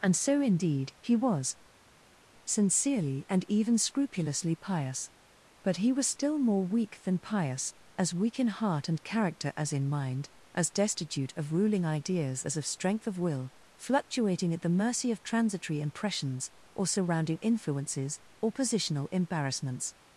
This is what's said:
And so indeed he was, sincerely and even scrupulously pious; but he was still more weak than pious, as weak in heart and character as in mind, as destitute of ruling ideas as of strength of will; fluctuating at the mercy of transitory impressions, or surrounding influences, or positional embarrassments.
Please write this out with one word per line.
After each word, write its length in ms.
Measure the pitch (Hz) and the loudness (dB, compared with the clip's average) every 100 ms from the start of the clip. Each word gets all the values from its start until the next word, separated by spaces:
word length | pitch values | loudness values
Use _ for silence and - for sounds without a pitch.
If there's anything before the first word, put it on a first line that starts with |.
And 120 | 196 | 4
so 260 | 175 - 285 | 4 4 2
indeed 520 | 277 170 175 139 135 - | 4 4 2 0 -2 -8
he 140 | - | 0
was, 420 | 240 254 165 131 - - - - - - - - - - | 2 4 2 -2 -6 -18 -20 -20 -20 -20 -20 -20 -16 -4
sincerely 800 | - 202 - 285 262 147 135 - | 2 4 4 2 0 0 -2 0
and 160 | 190 - | 0 2
even 300 | 208 220 226 | 2 4 2
scrupulously 760 | - - 277 - 151 143 165 | 2 0 -2 0 -2 -2 -2
pious; 560 | 165 - 175 135 131 - - - - - - | -2 -2 -2 -2 -6 -10 -16 -20 -20 -20 -4
but 160 | 196 175 | -2 2
he 160 | 226 | 2
was 120 | 262 269 | 2 0
still 320 | - 285 302 | 0 0 2
more 260 | 240 196 | 2 2
weak 380 | 180 226 214 - | 2 0 -2 -4
than 160 | - 185 | -2 -2
pious, 560 | - 214 147 131 - - - - | 0 -2 0 -2 -6 -10 -12 -2
as 180 | 180 | -2
weak 240 | 175 226 - | 0 0 2
in 100 | 240 | 0
heart 400 | 190 214 151 - | 0 0 0 0
and 140 | 160 | -4
character 500 | - 220 190 - 143 - | -2 0 0 -2 -6 -2
as 160 | 151 | -2
in 160 | 143 139 | 0 0
mind, 400 | 147 135 127 143 - - | 0 -2 -4 -6 -14 -8
as 160 | - 170 | -2 0
destitute 640 | - 208 - 160 - 131 - | 2 0 0 -4 -4 -4 -4
of 160 | 151 | -2
ruling 320 | 160 214 208 165 | 2 2 2 0
ideas 580 | 156 143 180 139 131 | 0 0 0 0 -2
as 140 | - 151 | -4 -4
of 80 | - | -4
strength 400 | - 180 214 - | -2 -2 -2 -4
of 120 | 185 | -2
will; 320 | 175 139 131 - - - | -2 -2 -6 -12 -20 -14
fluctuating 760 | - 269 - - 208 175 175 | 0 0 0 0 0 2 0
at 80 | 165 | 0
the 160 | 170 180 | 2 2
mercy 340 | 226 240 247 | 2 0 -2
of 120 | 214 | -4
transitory 580 | - 226 226 190 - 147 | -2 0 0 -2 -4 -2
impressions, 720 | 151 - 202 - 139 127 - - - | -4 -4 -4 -2 -4 -4 -8 -14 -14
or 120 | - 180 | -2 0
surrounding 520 | - 175 165 160 160 | 0 2 0 0 0
influences, 840 | 220 226 - 139 139 143 135 - - - | 0 0 0 -2 -4 -4 -4 -8 -14 -4
or 100 | 220 | -4
positional 560 | - 254 214 - 147 139 | 0 0 0 0 -2 -2
embarrassments. 840 | 185 175 170 139 131 135 127 - - - | -2 0 -2 -2 -2 -4 -4 -8 -12 -20